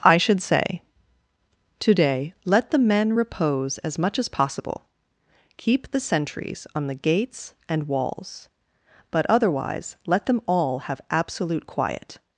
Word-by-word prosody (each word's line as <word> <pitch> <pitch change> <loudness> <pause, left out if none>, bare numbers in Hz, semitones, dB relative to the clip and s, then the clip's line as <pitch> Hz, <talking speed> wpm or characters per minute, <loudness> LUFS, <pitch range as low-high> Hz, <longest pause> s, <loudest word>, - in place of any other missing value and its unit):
"I 165 - +10
should 190 +2 +4
say, 185 -2 +1 1.0
today 155 - +3
let 205 +5 +3
the 305 - +4
men 215 -2 +4
repose 155 -12 0
as 160 -1 -6
much 185 +4 0
as 250 -2 0
possible; 135 0 -3 0.7
keep 255 +3 0
the 275 - +1
sentries 155 - -3
on 150 -2 -3
the 135 - -4
gates 170 - -1
and 155 -3 -2
walls, 135 -2 -4 0.6
but 160 -1 +1
otherwise 215 - +1
let 180 +4 +1
them 245 -3 +2
all 165 -7 0
have 135 -1 -5
absolute 165 0 -2
quiet. - - -4
170 Hz, 135 wpm, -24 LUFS, 145-215 Hz, 1.0 s, I